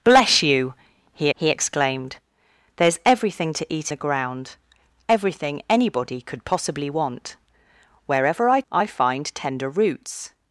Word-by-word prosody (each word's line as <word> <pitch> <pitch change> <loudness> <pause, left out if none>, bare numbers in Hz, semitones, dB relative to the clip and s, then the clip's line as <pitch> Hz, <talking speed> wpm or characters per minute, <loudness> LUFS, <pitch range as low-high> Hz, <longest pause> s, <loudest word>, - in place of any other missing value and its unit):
"Bless 245 -1 +8
you!" 130 -5 +2 0.4
he 150 - 0
he 160 -2 0
exclaimed. 130 -3 -1 0.6
"There's 170 -1 +3
everything 200 -10 +2
to 160 - -5
eat 155 0 -4
the 150 -1 -8
ground 130 -3 -4 0.5
everything 190 -10 0
anybody 195 - +1
could 120 -1 -13
possibly 160 -6 -3
want. 145 -5 -5 0.7
Wherever 145 - +1
I 260 +2 +5
I 210 - +2
find 135 -7 -1
tender 135 -1 -5
roots. 210 +10 -3
150 Hz, 125 wpm, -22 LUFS, 135-185 Hz, 0.7 s, Bless